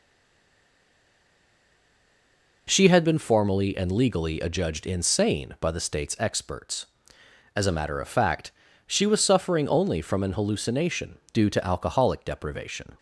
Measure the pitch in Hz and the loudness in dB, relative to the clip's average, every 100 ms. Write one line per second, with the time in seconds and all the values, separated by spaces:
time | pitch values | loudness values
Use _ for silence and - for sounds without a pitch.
0 | _ _ _ _ _ _ _ _ _ _ | _ _ _ _ _ _ _ _ _ _
1 | _ _ _ _ _ _ _ _ _ _ | _ _ _ _ _ _ _ _ _ _
2 | _ _ _ _ _ _ - - 190 180 | _ _ _ _ _ _ -2 6 8 8
3 | 160 156 - 110 101 95 98 - 90 98 | 6 0 2 4 4 2 0 -2 -2 2
4 | 131 87 80 78 85 87 82 78 - 90 | 0 0 -2 -2 -4 -2 -4 -4 -6 -4
5 | 85 - 214 87 65 - 82 82 - 76 | -2 0 0 -2 -6 -4 -4 -4 -4 -6
6 | 73 - 110 - - 67 - - - _ | -6 -4 -4 -4 -8 -12 -10 -12 -12 _
7 | _ - - - _ - 98 82 73 71 | _ -20 -20 -20 _ -2 0 0 -4 -6
8 | - - 101 73 - _ _ _ _ - | -2 0 0 -2 -8 _ _ _ _ -2
9 | 202 214 - 185 - 170 139 147 196 87 | 2 2 4 2 2 -2 2 2 2 -2
10 | - 98 98 92 104 107 - 127 175 - | -2 -2 -2 -2 -2 -2 -2 -2 -2 -4
11 | - - _ 117 104 98 90 90 - - | -10 -16 _ 2 2 2 -2 -2 0 2
12 | 120 80 - 71 78 67 52 - - - | 2 0 -6 -8 -8 -10 -12 -14 -16 -20